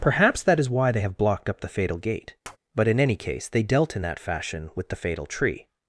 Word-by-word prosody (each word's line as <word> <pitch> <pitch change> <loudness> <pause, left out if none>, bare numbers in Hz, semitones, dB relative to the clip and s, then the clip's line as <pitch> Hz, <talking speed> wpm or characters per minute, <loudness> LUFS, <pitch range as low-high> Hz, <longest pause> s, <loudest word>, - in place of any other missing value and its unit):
Perhaps - - +5
that 180 -4 +5
is 145 - +2
why 125 0 +3
they 110 -3 0
have 100 -2 -3
blocked 105 -1 +1
up - - -3
the - - -8
fatal 90 -4 -2
gate; 110 +4 -5 0.4
but 110 +1 +3
in 110 +3 +4
any 135 -6 +4
case 80 - -6
they 115 - +1
dealt 135 +6 +2
in 100 - -4
that 85 -3 -4
fashion 80 -1 -6
with - - -7
the - - -6
fatal 80 -4 -5
tree. - - -2
105 Hz, 245 wpm, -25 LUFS, 90-125 Hz, 0.4 s, Perhaps